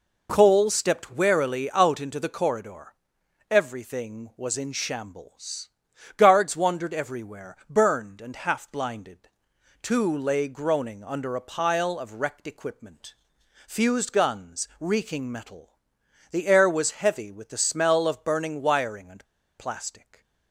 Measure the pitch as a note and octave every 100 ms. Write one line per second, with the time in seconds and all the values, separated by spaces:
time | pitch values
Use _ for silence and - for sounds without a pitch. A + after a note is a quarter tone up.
0 | _ _ - G#3 G#3 G3 G#3 - F#3 E3
1 | - B2+ F#3+ F3+ C3 B2+ C3+ F#3+ F3+ C3+
2 | C#3 C#3 D#3 - E3+ A2+ G2+ F2 D2 _
3 | _ _ _ _ _ G#3+ C#3+ B2+ A2+ B2+
4 | A2+ A2 A2+ - B2 C#3 C#3 C3 - B2
5 | G#2 F2+ - _ - - - _ _ _
6 | - - G3+ F#3+ F#3 D#3 F3+ F3 E3+ D#3
7 | C3 B2+ G#2+ G2+ F#2+ - _ D3+ G#3+ C#3
8 | G#2 G2 A#2+ B2 F3+ D#3 - C#3+ B2+ A2+
9 | F2+ F2+ _ _ _ _ _ _ - A#3+
10 | G3 D3+ C3+ C#3+ C#3+ C3 D3+ D#3 A#2+ G#2
11 | G2+ C#3 C3 B2 - - E3+ E3+ F3 F3
12 | A#2+ A2 C#3+ _ D3+ - C3+ - G#2 E2
13 | - _ _ _ _ _ - - A#3 B3
14 | - G3+ D#3 G#2+ F2 F2 - _ E3 G#3+
15 | - D3+ B2 A#2+ - F2+ - _ _ _
16 | _ _ _ E3+ F3+ F#3+ F#3+ D#3 C#3+ -
17 | G#3 G3+ G#2 G2 A2 B2 - D#3 E3 E3
18 | E3 C#3+ - D#3 D#3+ D3+ C#3+ C#3+ A#2+ G#2
19 | F2+ F#2+ _ _ _ _ C3 A2+ - -
20 | _ _ _ _ _